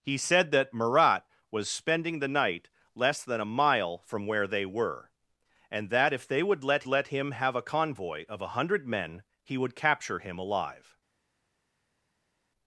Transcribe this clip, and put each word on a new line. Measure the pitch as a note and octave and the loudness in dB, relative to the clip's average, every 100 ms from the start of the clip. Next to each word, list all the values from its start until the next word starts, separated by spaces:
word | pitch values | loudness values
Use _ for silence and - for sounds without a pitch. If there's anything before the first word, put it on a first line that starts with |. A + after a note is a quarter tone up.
He | - C3+ | -4 -4
said | - F3 E3+ | 4 4 6
that | C#3+ C3+ | 4 2
Murat | A#2 A#2 C#3 D3+ F#2+ _ _ _ | 0 4 6 6 4 _ _ _
was | A2 G2+ | -6 -4
spending | - - E3 E3 D#3+ | -4 0 0 -2 -4
the | C#3 | -2
night | C#3+ A#2 F2 _ _ _ | 0 0 -2 _ _ _
less | - B2+ C#3+ | 0 0 0
than | - A#2 | -4 -2
a | |
mile | G#2+ A#2+ D3 B2 F2+ F2 | -2 2 4 4 0 -6
from | - G#2+ G2+ | -6 -6 -2
where | G#2+ G2 | 0 0
they | G2+ | -2
were, | F#2+ G#2 G#2 B1 - _ _ _ _ _ _ | -2 -2 -2 -2 -12 _ _ _ _ _ _
and | G#2+ G2+ | -8 -2
that | A#2 D3 | 2 2
if | C3 - | 0 -2
they | C3+ | -2
would | F#3+ F3+ | 0 0
let | C3+ C#3+ C3 | 0 -2 0
let | C3+ C3+ | -2 0
him | C#3 C#3+ | -4 -4
have | B2 C3 | -2 -2
a | B2 | -2
convoy | - D3+ D#3+ B2 F2+ D#2 E2 | -2 -2 -2 -4 -8 -8 -10
of | G#2 | -10
a | F#2 | -6
hundred | A#2+ E3 G3+ C3 | -4 -2 -2 -2
men | G#2+ E2 F2 _ _ | -4 -4 -10 _ _
he | - C3 | -8 -4
would | B2+ | -4
capture | - D#3 C#3+ - F2+ | 0 0 0 -4 -8
him | G2 F2+ | -6 -8
alive. | F#2+ G2 D#2 C2 _ _ _ _ _ _ _ _ _ _ _ _ _ _ _ _ _ _ | -2 -2 -2 -10 _ _ _ _ _ _ _ _ _ _ _ _ _ _ _ _ _ _